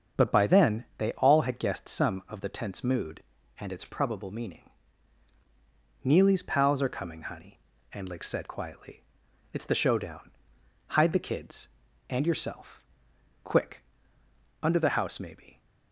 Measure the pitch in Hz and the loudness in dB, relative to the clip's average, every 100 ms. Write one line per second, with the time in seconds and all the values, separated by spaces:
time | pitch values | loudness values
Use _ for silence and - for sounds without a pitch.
0 | _ - 117 107 104 190 135 107 - - | _ 0 4 4 6 6 6 2 -6 -4
1 | 110 - 131 156 127 113 107 92 - - | -4 2 6 6 4 -2 -2 -2 -4 0
2 | 135 95 - 101 98 - 104 - 123 127 | 0 -2 -8 -8 -8 -6 -6 -2 -2 -2
3 | 80 - - _ _ - 101 90 - - | -4 -10 -20 _ _ -12 -8 -8 -10 -4
4 | 135 104 98 107 113 - - _ _ _ | -4 -4 -8 -8 -8 -12 -20 _ _ _
5 | _ _ _ _ _ _ _ _ _ _ | _ _ _ _ _ _ _ _ _ _
6 | 131 165 196 190 - 143 139 139 135 - | 4 4 6 2 0 2 2 2 -2 -4
7 | 87 80 - 82 98 - _ _ _ 101 | -10 -10 -12 -14 -16 -20 _ _ _ -10
8 | 95 87 - - 82 - 82 - - - | -8 -6 -4 -4 -6 -8 -8 -10 -18 -20
9 | _ _ _ _ _ - - 131 135 117 | _ _ _ _ _ -8 -2 0 2 2
10 | 92 78 - _ _ _ _ _ _ - | -2 -12 -18 _ _ _ _ _ _ 2
11 | 165 170 - 92 78 - - _ _ _ | 4 2 -2 -6 -6 -14 -14 _ _ _
12 | - 127 156 160 - - - - _ _ | -6 -2 0 0 -4 -6 -18 -20 _ _
13 | _ _ _ _ - - - - _ _ | _ _ _ _ 2 2 2 -18 _ _
14 | _ _ _ _ _ _ 160 170 151 - | _ _ _ _ _ _ 0 2 2 0
15 | 95 - 85 90 - - _ _ _ | -2 -6 -10 -12 -20 -20 _ _ _